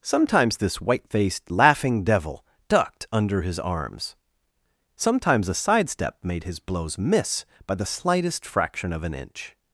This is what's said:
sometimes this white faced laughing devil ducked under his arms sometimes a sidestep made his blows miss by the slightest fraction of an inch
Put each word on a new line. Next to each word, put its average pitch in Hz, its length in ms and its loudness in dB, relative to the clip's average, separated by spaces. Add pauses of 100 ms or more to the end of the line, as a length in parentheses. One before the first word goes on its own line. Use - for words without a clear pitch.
sometimes 190 540 2
this - 240 -2
white 113 260 0
faced 101 440 0
laughing 123 520 4
devil 85 400 0 (240)
ducked - 440 0
under 101 320 0
his 85 160 -4
arms 76 560 -6 (800)
sometimes 165 520 2
a 95 60 -2
sidestep - 720 0
made 87 200 -4
his 87 160 -8
blows 85 380 -6
miss 135 480 0 (220)
by 95 80 -2
the 95 100 -4
slightest - 600 -2
fraction 85 480 -2
of 80 100 -4
an 80 100 -4
inch - 440 -12 (160)